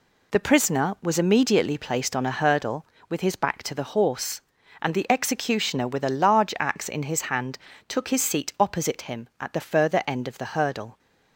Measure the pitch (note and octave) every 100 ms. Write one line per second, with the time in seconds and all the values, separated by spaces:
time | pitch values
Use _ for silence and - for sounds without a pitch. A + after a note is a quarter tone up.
0 | _ _ _ G3+ - C#4+ - C#3+ D#3 -
1 | E3+ D#3+ F3 A3 C4 G3 F2+ D3 - B2+
2 | - B2+ B2+ C3 D3+ D3 A#2 C3+ _ _
3 | _ E3+ F#3 - - - - C#3 C3+ G#3+
4 | F3+ B2+ - - _ _ _ - D#3+ E3+
5 | - C4 - B3 - A3 - C3+ B2 C#3
6 | C3+ C3+ F#3+ A3 G#3+ - D3 - - D#3
7 | C#3+ D#3+ - B2+ B2+ C3 - - _ -
8 | - C4 - D#3 - - G3+ - D#3 -
9 | - A#2 A#2 _ C3 D#3+ - D#3+ D#3 E3+
10 | - B2+ B2+ - B2 D#3+ D3 C3 A2 _
11 | _ _ _